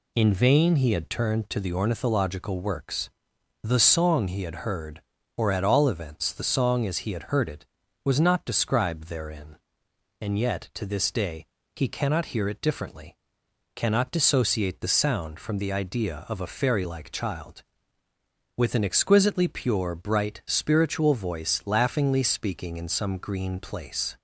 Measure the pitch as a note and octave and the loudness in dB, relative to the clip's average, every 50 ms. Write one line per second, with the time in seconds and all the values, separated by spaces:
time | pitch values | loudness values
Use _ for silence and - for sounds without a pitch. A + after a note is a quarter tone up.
0 | _ _ _ A#2 A2 G#2+ G2 F2+ B2 B2+ C#3 D3+ E3 F3 F3 C#3 C3 B2 G#2 E2+ | _ _ _ 4 4 4 6 6 4 6 6 6 6 4 4 4 4 2 2 0
1 | E2 - - - A#2 A2 A2 A2 G#2 _ - A2 F#2+ F2+ F2 F2+ G2 A2 A#2 - | -2 -4 -4 -2 0 0 0 -2 -2 _ -4 -4 -2 -2 0 0 0 0 0 0
2 | - A#2+ A2+ G2+ F#2+ F#2 F#2 F#2 - - F#2+ F2+ F#2 G#2 F2+ D2+ - - - - | 0 0 2 2 0 0 -2 -6 -4 -4 -4 -2 -2 -2 -4 -4 -6 -8 -8 -8
3 | - - _ _ _ _ _ _ _ _ _ _ - G#2+ B2 A#2+ - - - E3 | -8 -8 _ _ _ _ _ _ _ _ _ _ -2 0 2 4 6 6 6 4
4 | F3 F3+ E3+ C3+ G#2 F2+ F2+ G2+ F#2+ E2+ D#2 - - A2+ G2 E2+ D#2 D#2 D2+ - | 4 4 4 2 2 0 -2 -4 -4 -6 -8 -6 -6 -4 -4 -4 -6 -10 -12 -14
5 | _ _ _ _ _ _ _ - A2+ G#2 F#2+ F#2 F#2 G2+ A#2 C#3+ D3+ C3+ F#2+ E2 | _ _ _ _ _ _ _ -2 0 2 2 2 4 4 4 4 4 2 0 -2
6 | E2 D2 D2 _ - - - - - - - C#3 B2+ B2 B2 B2 A#2 G2 F2+ - | -8 -12 -8 _ -6 -6 -4 -4 -4 -2 0 0 2 2 2 2 0 -2 -2 -4
7 | - A2+ F#2 E2+ - - - C#3+ B2+ - D#2 - - _ _ _ _ _ _ _ | -4 -4 -6 -6 -4 -2 0 0 0 -2 -6 -12 -16 _ _ _ _ _ _ _
8 | _ C#3 C3 C3 E3 F3 F3+ F3 _ - A2 - - - C3+ A#2+ G2+ F2 E2 D#2+ | _ 0 2 4 4 4 2 0 _ -4 -2 -2 0 2 2 2 2 0 -2 -6
9 | D#2+ - E2+ D#2+ D#2 D#2 D2+ D2+ D2 D2+ D2 _ _ _ _ _ _ _ _ _ | -8 -8 -8 -6 -6 -8 -8 -10 -12 -14 -18 _ _ _ _ _ _ _ _ _
10 | _ _ _ _ G#2+ G2+ G2+ G2+ A#2 B2 F#2+ E2+ - - _ - - F#2+ G2+ G2 | _ _ _ _ -4 -2 0 0 0 0 -2 -4 -8 -12 _ -8 -6 -4 -2 -2
11 | - - - A#2 G#2 F2 D#2+ D#2+ - _ _ _ _ _ _ - C#3+ A#2 - - | -2 -2 -2 -2 -2 -2 -4 -8 -12 _ _ _ _ _ _ -2 -2 -2 0 -2
12 | C#3+ C#3 D3+ E3 D#3+ - - A2 G2+ G2+ G#2+ - - D3+ - - G2+ - - D#2 | 0 0 0 0 -2 -2 -2 -2 -2 -2 -2 -2 -2 -2 -2 -2 -10 -10 -10 -14
13 | D2+ D#2+ - _ _ _ _ _ _ _ _ _ _ _ _ - - A2 G#2 A#2 | -16 -16 -18 _ _ _ _ _ _ _ _ _ _ _ _ -2 0 2 2 2
14 | B2+ - - E3 - - - C3 A#2 - - A2+ G2+ F#2 F2+ _ - F#2+ - - | 0 0 -2 0 2 4 4 4 2 2 0 0 0 -2 -2 _ -4 0 0 0
15 | - D3 B2+ F#2+ E2 D#2+ D#2+ - - - G#2 G2 G2+ G2 G2 G2+ G2 F#2 - B2 | 2 0 0 -2 -4 -6 -10 -10 -6 -4 -4 -2 -2 -2 -2 -2 -4 -2 -2 -2
16 | A2+ F2+ D#2+ - - - A2+ F#2 F#2 - - - - C3 A#2+ G2+ F#2 E2+ E2+ D#2+ | -2 -2 -2 -6 -6 -6 -4 -4 -4 -8 -4 -2 0 2 2 2 0 -2 -6 -8
17 | D2+ - - - B2 A2 F2+ D#2+ D#2+ E2 - - _ _ _ _ _ _ _ _ | -10 -10 -8 -4 -4 -4 -4 -6 -10 -14 -18 -20 _ _ _ _ _ _ _ _
18 | _ _ _ _ _ _ _ _ _ _ _ - A#2+ A2+ - A#2 G2+ F#2+ - - | _ _ _ _ _ _ _ _ _ _ _ 0 0 2 2 2 0 2 2 0
19 | - - G3+ G3+ F#3+ G#3 - F3+ F3+ E3 - - - B2+ A2 F#2+ F2+ F2 F2 F2 | 4 6 6 6 6 4 2 2 0 0 -2 -2 -2 0 0 2 0 -2 -4 -6
20 | - G#2 A2 G#2+ G#2 G#2 - - _ - - - - - D3+ D#3 E3 D3+ - - | -2 0 0 2 0 -2 -6 -10 _ -4 -4 -4 2 2 4 4 4 2 0 2
21 | D#3 D3+ C#3 A2+ G2 F2+ E2+ E2 E2 - - - - G2+ G#2 A2 B2 B2 - D3+ | 4 2 2 2 0 -4 -4 -2 -2 -4 -4 -4 -2 0 2 2 2 2 2 2
22 | C#3+ C#3 C3+ C3+ B2+ - - - - G2+ F2 - F#2 F2 E2 E2 F2 E2 - - | 2 2 2 2 2 0 -2 0 -2 -4 -4 -4 -6 -6 -6 -6 -6 -4 -4 -2
23 | G#2+ G2 F#2+ F2+ - - G2 F#2 F#2+ F#2 F#2 F2+ - - - F2+ - - - - | -2 -2 -2 -4 -4 -4 -4 -2 -2 -2 -4 -4 -6 -6 -8 -8 -8 -8 -6 -6
24 | - - - _ | -6 -6 -6 _